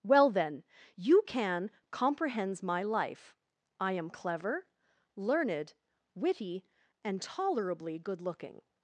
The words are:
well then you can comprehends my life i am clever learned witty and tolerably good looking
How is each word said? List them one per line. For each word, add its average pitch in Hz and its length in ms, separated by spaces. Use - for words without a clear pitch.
well 277 260
then 156 340
you 302 320
can 190 440
comprehends 247 720
my 180 200
life 208 520
i 190 120
am 165 180
clever 185 580
learned 208 600
witty 190 500
and 190 180
tolerably 180 800
good 175 220
looking - 400